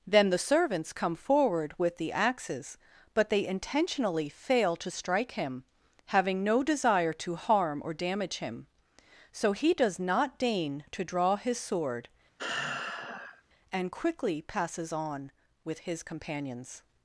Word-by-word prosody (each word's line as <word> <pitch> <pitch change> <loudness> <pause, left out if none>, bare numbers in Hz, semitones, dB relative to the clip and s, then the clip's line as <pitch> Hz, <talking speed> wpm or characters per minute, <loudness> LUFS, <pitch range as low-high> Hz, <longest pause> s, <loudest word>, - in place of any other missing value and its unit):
Then 205 -1 +8
the 180 - +3
servants 265 - +2
come 180 -4 -1
forward 170 - +3
with 175 -1 +1
the 160 -2 -3
axes, 240 +6 -1 0.4
but 215 -1 +4
they 205 -2 +3
intentionally 190 - 0
fail 205 - +2
to 185 +1 -7
strike 190 +8 -1
him, 130 -1 -5 0.4
having 195 -1 +3
no 220 +6 +4
desire 235 - +4
to 170 +2 -5
harm 175 -7 +2
or 165 - -5
damage 180 +3 -2
him; - - -8 0.7
so 215 -4 +2
he 310 - +3
does 225 - +2
not 260 +11 +1
deign 165 - -1
to 190 - -4
draw 180 +4 +2
his 245 +2 -2
sword, 135 - -3 1.6
and 185 -1 -2
quickly 330 - -2
passes 170 0 -4
on 145 -3 -5 0.3
with 160 -1 -6
his 170 -2 -6
companions. 145 -6 -8
185 Hz, 135 wpm, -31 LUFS, 160-220 Hz, 1.6 s, Then